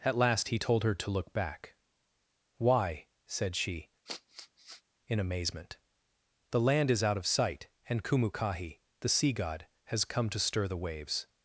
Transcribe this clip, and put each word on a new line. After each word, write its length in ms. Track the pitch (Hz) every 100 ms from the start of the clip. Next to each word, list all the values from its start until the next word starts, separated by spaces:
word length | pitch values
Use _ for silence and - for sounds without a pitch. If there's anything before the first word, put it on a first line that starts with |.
At 140 | - 120
last 320 | 123 113 -
he 100 | 113
told 260 | - 113
her 100 | 110
to 160 | 101 -
look 220 | 98 -
back. 400 | 107 85 76 - _ _ _ _ _ _ _ _ _
"Why," 500 | 120 127 95 78 - _ _
said 300 | - 98 87
she, 340 | - 85 - _ - - _ - - _ - - _ _ -
in 120 | 110
amazement, 580 | 92 90 87 80 - - _ _ _ _ _ _ _
"the 80 | 123
land 320 | 120 147 139
is 120 | 113
out 140 | 107 101
of 100 | -
sight, 420 | - 110 73 - _ -
and 160 | 120
Kumukahi, 760 | - 135 113 - 110 85 85 - _ _
the 100 | -
sea 220 | - 147
god, 360 | 113 85 80 - _
has 180 | - 110
come 260 | - - 113
to 100 | 104
stir 280 | - 110 98
the 140 | 90
waves!" 460 | 87 80 73 - - _